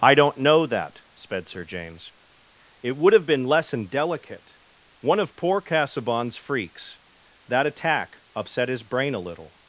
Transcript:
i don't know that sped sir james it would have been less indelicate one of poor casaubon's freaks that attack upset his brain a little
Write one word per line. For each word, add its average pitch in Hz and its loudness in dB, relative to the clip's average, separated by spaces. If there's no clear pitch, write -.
i 135 8
don't 147 4
know 156 4
that 98 -6
sped - -10
sir 90 -12
james 85 -14
it 131 -4
would 180 6
have 185 4
been 139 2
less 151 0
indelicate 120 -6
one 170 2
of 185 -4
poor 185 0
casaubon's 123 -2
freaks - -8
that 127 2
attack 147 -4
upset 120 -4
his 123 -6
brain 131 -4
a 107 -6
little 85 -14